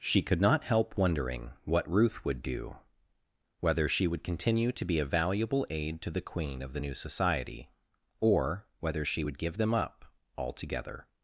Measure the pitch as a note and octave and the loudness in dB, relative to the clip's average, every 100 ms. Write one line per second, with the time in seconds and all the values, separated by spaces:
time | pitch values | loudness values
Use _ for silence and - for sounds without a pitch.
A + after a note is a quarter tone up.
0 | - G2+ - E2+ G2+ D3 - - F#2 - | 2 2 2 4 4 4 2 2 2 2
1 | F#2 D#2 B1+ B1 A#1 - - E2 - F#2 | 2 2 0 -4 -8 -12 0 0 2 4
2 | A2+ - D2 B1 C2 A#1+ A1+ - _ _ | 4 2 -4 -2 -4 -6 -6 -12 _ _
3 | _ _ _ _ _ _ E2+ D#2 D2+ - | _ _ _ _ _ _ 0 2 2 2
4 | F2+ E2 - E2 - A2+ A#2 - F2 D#2+ | 0 0 -4 0 2 2 2 -2 0 0
5 | C#2 E2+ E2+ G2+ A2+ C#3 - D#2+ D2+ D#2+ | 2 2 2 0 0 -2 -2 -4 -4 -4
6 | - E2 - F2 D2 C2 C2 C#2 C#2+ C2+ | -4 -6 -4 -4 -4 -4 -6 -6 -6 -6
7 | D2 - F#2 D2 B1+ A1+ - _ _ _ | -6 0 2 0 -4 -12 -16 _ _ _
8 | _ _ A2+ F2+ C2+ F2+ _ _ E2 D2+ | _ _ 4 4 2 -4 _ _ -4 -2
9 | D2+ - D2 C#2+ E2+ F2+ A2 A2+ - _ | -2 -2 -4 -2 -4 0 0 0 -2 _
10 | - _ _ - B1+ - D2 B1+ G#1 D2+ | -20 _ _ -8 -6 -6 -6 -6 -6 -14
11 | - _ | -16 _